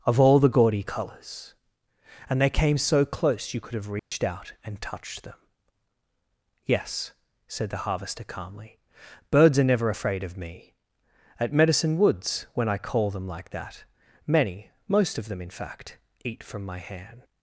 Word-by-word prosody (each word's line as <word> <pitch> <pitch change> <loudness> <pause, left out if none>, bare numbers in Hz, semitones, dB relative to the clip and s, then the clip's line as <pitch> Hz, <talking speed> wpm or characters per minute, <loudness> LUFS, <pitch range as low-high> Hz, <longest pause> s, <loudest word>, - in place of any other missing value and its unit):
Of 120 +2 +2
all 135 +1 +9
the 140 0 +7
gaudy 115 -4 +4
colours! - - -9 0.7
And 130 0 0
they 135 - +6
came 150 0 +2
so 145 +1 +4
close - - -1
you 120 - -4
could 115 - -11
have 105 -2 -7
reached 105 +1 -6
out - - -5
and 105 -3 -11
touched - - -9
them." - - -17 1.3
"Yes," - - -1 0.4
said - - -5
the - - -6
Harvester - - -5
calmly. 105 +5 -13 0.5
"Birds 145 -1 +7
are - - +6
never 120 -4 +3
afraid 100 -2 -3
of 90 0 -9
me. 85 -2 -13 0.7
At 120 - -1
Medicine 160 +1 +4
Woods, 105 - +2
when 115 -2 0
I 100 - 0
call 105 0 -1
them 95 -1 -8
like 90 0 -10
that, - - -11 0.4
many, 110 - 0 0.2
most 205 - +2
of 110 - -7
them, 95 -4 -8
in 90 0 -11
fact, - - -12 0.3
eat 120 -3 -8
from 105 -2 -10
my 90 -1 -9
hand. 100 +6 -14
115 Hz, 165 wpm, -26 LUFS, 100-140 Hz, 1.3 s, all